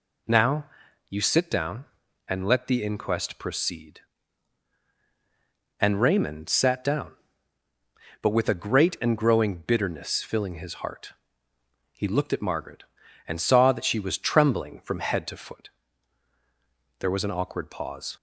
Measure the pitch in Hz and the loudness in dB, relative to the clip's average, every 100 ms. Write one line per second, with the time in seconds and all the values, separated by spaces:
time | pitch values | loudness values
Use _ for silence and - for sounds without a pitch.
0 | _ _ - 113 120 151 - - - _ | _ _ 2 4 4 0 -6 -20 -20 _
1 | _ 101 - 160 175 95 82 107 139 _ | _ -4 2 0 2 -2 -2 -6 -12 _
2 | _ _ - 95 95 123 - 123 104 104 | _ _ -6 -4 0 0 2 -2 0 -4
3 | - 87 - - 95 - - 85 78 - | -4 -4 -4 -8 -8 -6 -8 -8 -14 -20
4 | _ _ _ _ _ _ _ _ _ _ | _ _ _ _ _ _ _ _ _ _
5 | _ _ _ _ _ _ _ _ 104 101 | _ _ _ _ _ _ _ _ 0 4
6 | 127 196 80 78 82 - 131 127 - 147 | 2 2 0 -6 -4 0 2 0 -2 -4
7 | 82 - _ _ _ _ _ _ _ _ | -6 -16 _ _ _ _ _ _ _ _
8 | - - 107 110 110 90 101 131 175 - | -20 -2 2 2 2 -2 2 4 4 2
9 | 117 110 113 113 110 87 80 117 98 78 | 0 2 4 4 2 -2 0 0 0 -4
10 | - - - 113 101 82 82 - - - | -6 -8 -2 -2 -2 -6 -10 -8 -8 -8
11 | - - _ _ _ _ _ _ _ _ | -18 -20 _ _ _ _ _ _ _ _
12 | 98 113 - 135 101 80 73 73 - _ | -2 -2 0 -2 -2 -4 -6 -20 -20 _
13 | - - - 82 - 127 131 123 - 113 | -20 -20 -8 -6 4 6 6 4 -2 -2
14 | 95 - - 156 151 95 71 - - 90 | -2 -4 4 6 6 2 -4 -12 -6 -4
15 | - 98 82 78 - - - _ _ _ | 0 -2 -4 -14 -14 -18 -18 _ _ _
16 | _ _ _ _ _ _ _ _ _ _ | _ _ _ _ _ _ _ _ _ _
17 | 95 95 101 90 92 87 78 - 69 69 | -2 0 -2 -4 -4 -6 -8 -8 -10 -8
18 | - - | -12 -14